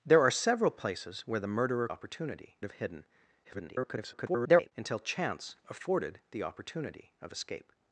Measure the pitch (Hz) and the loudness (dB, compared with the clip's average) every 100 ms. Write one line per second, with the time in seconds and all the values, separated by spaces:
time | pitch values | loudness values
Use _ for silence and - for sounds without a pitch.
0 | - 160 127 - 233 240 208 - 107 90 | 8 8 8 4 2 4 2 2 -4 -4
1 | 90 90 - 110 101 107 123 120 120 - | -8 -12 -4 -2 0 0 2 0 -2 -4
2 | - - 160 85 - _ 101 - 101 80 | -10 -8 -8 -8 -14 _ -12 -6 -8 -8
3 | - _ _ _ - 101 82 - 127 110 | -16 _ _ _ -14 -12 -8 -6 -6 -6
4 | - - 101 90 123 170 - - 113 113 | -8 -10 -4 -2 6 6 6 -10 -6 -6
5 | - - 156 80 - - - - - 185 | -6 -4 -4 -4 -10 -16 -16 -10 -2 -2
6 | 76 - _ 113 85 - - 165 127 76 | -2 -10 _ -6 -6 -6 -10 -8 -8 -10
7 | - _ 87 - - 98 - _ _ | -20 _ -14 -12 -10 -10 -12 _ _